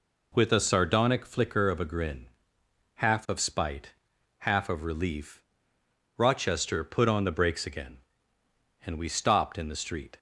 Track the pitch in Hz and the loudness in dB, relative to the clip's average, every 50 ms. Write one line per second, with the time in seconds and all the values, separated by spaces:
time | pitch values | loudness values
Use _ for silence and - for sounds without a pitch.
0 | _ _ _ _ _ _ - 120 113 - 117 104 - - - 92 90 82 113 110 | _ _ _ _ _ _ 2 2 4 4 4 2 4 4 4 4 4 4 4 4
1 | 117 120 127 123 - - - - 113 - - 107 101 98 90 80 87 76 80 85 | 4 2 0 0 -4 -6 -2 -2 -2 0 2 0 2 2 0 -2 -4 -4 -4 -4
2 | 82 78 71 64 60 - _ _ _ _ _ _ _ _ _ _ _ _ _ - | -4 -4 -6 -10 -14 -20 _ _ _ _ _ _ _ _ _ _ _ _ _ -2
3 | - 110 110 107 - - 98 - - - - - 82 76 71 71 - - _ _ | 2 2 2 0 -2 -6 -4 -4 -4 -4 -2 -2 -2 -2 -4 -10 -14 -18 _ _
4 | _ _ _ _ _ _ _ _ - 113 101 98 - - 90 76 80 82 80 78 | _ _ _ _ _ _ _ _ -2 0 0 0 0 -2 -6 -4 -4 -6 -4 -2
5 | 90 90 76 73 73 - - - _ _ _ _ _ _ _ _ _ _ _ _ | -4 -4 -4 -6 -10 -12 -20 -20 _ _ _ _ _ _ _ _ _ _ _ _
6 | _ _ _ - 117 123 131 - - - 87 82 - - - 82 76 - - - | _ _ _ 2 2 2 2 2 -2 -2 -2 -2 -2 -4 -4 -4 -4 -4 2 2
7 | 120 113 107 104 98 92 80 92 87 87 85 - - - - - 69 64 - - | 4 4 4 2 0 0 2 2 2 0 0 -2 -10 -10 -8 -10 -12 -12 -16 -20
8 | _ _ _ _ _ _ _ _ _ _ _ _ _ _ _ _ - 95 82 78 | _ _ _ _ _ _ _ _ _ _ _ _ _ _ _ _ -10 -8 -6 -6
9 | 85 78 - - - 120 107 95 78 - - - 82 76 76 - - - - - | -6 -6 -6 -2 2 4 4 4 2 0 -6 -8 -8 -8 -8 -10 -8 -8 -8 -8
10 | - - - _ | -10 -12 -20 _